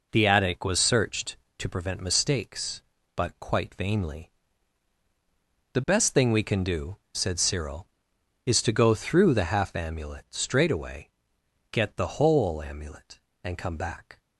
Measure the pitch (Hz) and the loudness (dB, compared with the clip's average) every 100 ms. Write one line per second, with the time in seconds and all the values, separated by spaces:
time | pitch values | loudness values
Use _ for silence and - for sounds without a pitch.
0 | _ 117 104 101 95 90 95 90 - 120 | _ 2 6 6 4 -2 -2 0 2 2
1 | - - - - _ - - 92 90 92 | 0 -6 -10 -14 _ -10 -6 -6 -6 -6
2 | 92 - - 135 - - - - _ _ | -2 0 0 -2 -4 -10 -10 -12 _ _
3 | _ - 87 _ - 101 92 - 92 107 | _ -6 -6 _ -2 -2 -2 -6 -2 -2
4 | 82 76 82 _ _ _ _ _ _ _ | -4 -8 -16 _ _ _ _ _ _ _
5 | _ _ _ _ _ _ _ 127 127 202 | _ _ _ _ _ _ _ -4 2 2
6 | - 147 127 110 107 101 92 82 73 101 | 4 4 4 2 2 0 0 -2 -4 -12
7 | _ - 101 90 - 92 76 76 - _ | _ -6 -4 -2 -2 -2 -6 -10 -16 _
8 | _ _ _ _ - 110 - 113 113 107 | _ _ _ _ 0 2 2 4 4 4
9 | - 160 202 113 85 104 95 87 80 80 | 2 4 6 4 2 0 -2 -4 -6 -6
10 | 73 73 _ - - 131 170 90 64 71 | -8 -12 _ -8 0 2 2 0 -4 -12
11 | - _ _ _ _ _ _ - 104 - | -18 _ _ _ _ _ _ -2 -2 -2
12 | - - 151 156 95 78 73 73 76 - | -4 2 2 4 2 -4 -8 -10 -12 -14
13 | _ - _ _ 90 90 95 80 90 - | _ -20 _ _ -8 -6 -6 -4 -6 -8
14 | _ - _ | _ -20 _